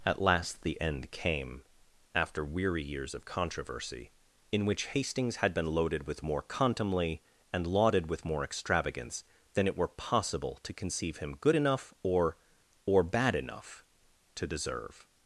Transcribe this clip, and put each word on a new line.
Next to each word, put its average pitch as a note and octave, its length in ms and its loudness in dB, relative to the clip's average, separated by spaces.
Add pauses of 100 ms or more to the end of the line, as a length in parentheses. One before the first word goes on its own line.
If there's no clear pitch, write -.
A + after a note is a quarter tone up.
At F#2+ 160 0
last F2+ 420 2
the - 180 -2
end D2 320 -2
came C#2 520 -2 (520)
after D#2 300 0
weary E2+ 380 0
years C#2 320 -6
of C#2 100 -10
controversy, C2+ 840 -6 (420)
in G#2 120 2
which G#2+ 220 0
Hastings B2+ 500 0
had G2 160 2
been E2+ 140 0
loaded D#2+ 400 0
with D2 160 -6
more D2+ 200 -2
contumely F#2+ 800 0 (320)
and F2+ 140 -2
lauded G2 420 4
with E2 160 -4
more D2+ 200 0
extravagance - 800 -2 (300)
than G2 120 4
it F#2 100 0
were E2+ 120 2
possible - 760 -2
to - 100 -10
conceive F2 440 -4
him - 200 -6
good D#3+ 200 4
enough C#3 380 0 (100)
or F2+ 340 2 (480)
or G2 180 6
bad A2+ 320 2
enough C#2+ 480 -6 (520)
to - 120 -4
deserve. C2 600 -6 (180)